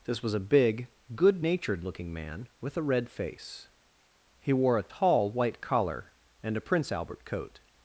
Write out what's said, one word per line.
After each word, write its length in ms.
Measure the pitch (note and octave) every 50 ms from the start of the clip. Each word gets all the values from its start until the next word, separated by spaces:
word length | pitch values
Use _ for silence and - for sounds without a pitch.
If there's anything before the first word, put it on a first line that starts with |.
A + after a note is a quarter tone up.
| _
This 180 | - A#2+ - -
was 100 | A2+ G#2
a 60 | G#2
big, 480 | F#2+ G2+ C#3+ C#3+ B2+ A2+ A2 A#2 B2 - _ _ _ - A#2
good 300 | A2 E3+ G3 G3 F3+
natured 420 | D3+ E3 F3 F3+ - - G2+ E2+
looking 300 | F2 F#2 F2 - F2 E2+
man 360 | E2 E2 D#2 D#2 D#2 G2 A#2+ - _ _
with 160 | - C#3+ -
a 60 | F3
red 260 | D#3 C#3+ C3 B2 A#2+ -
face; 580 | - - F#2+ E2 - - - - - - - - _ _ _ _ _ _ _ _ _ _ _ _ _ _
he 140 | - C#3+
wore 260 | C3+ C3 C3 B2+ A#2+ G#2+
a 100 | G2
tall 460 | - - - F#3+ F#3 D#3+ A#2+ G#2 G2+
white 300 | A2+ B2 B2 A#2 - -
collar 500 | - - C3+ A#2+ G2+ F2 D2 A#1+ - - _ _ _ _ _ _ -
and 140 | A2 A2
a 40 | G#2+
Prince 300 | - - F#3 E3+ C#3+ -
Albert 320 | G2+ E2+ F2 E2+ F2 - -
coat. 380 | - - F#2 C#2+ - - - _ _ _ _